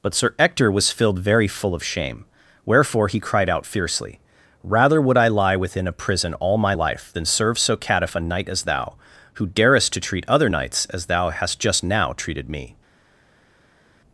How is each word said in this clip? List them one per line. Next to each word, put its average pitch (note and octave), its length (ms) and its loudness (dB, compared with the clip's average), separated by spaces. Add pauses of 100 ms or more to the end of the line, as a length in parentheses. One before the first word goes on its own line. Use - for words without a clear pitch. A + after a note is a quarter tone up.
But G#2 140 -4
Sir - 240 0
Ector D3 320 4
was G2 200 0
filled G#2 280 0
very G#2 280 4
full F#2+ 280 -4
of E2 80 -8
shame, B1 420 -6 (400)
wherefore A2+ 420 2
he G#2 120 -4
cried G2 300 0
out E2 180 -2
fiercely, - 520 -4 (440)
"Rather B2+ 360 4
would B2+ 180 4
I A#2 100 6
lie G2 280 2
within F#2 320 -2
a F2 40 -2
prison F2 440 -2
all F#2+ 220 0
my G2+ 160 2
life E2 420 -2
than E2 120 -6
serve A2+ 320 0
so - 180 0
catiff F2+ 400 -2
a F2 40 -2
knight F2 280 -4
as F2+ 160 -6
thou, C#2 300 -4 (420)
who G#2+ 120 -4
darest A2 460 4
to F#2+ 60 -6
treat F2+ 280 -6
other C#3 220 2
knights C#2+ 400 -2
as F2 180 -10
thou F2 240 0
hast - 300 -4
just - 240 0
now F2+ 280 0
treated D2 380 -8
me." C#2 260 -10 (1400)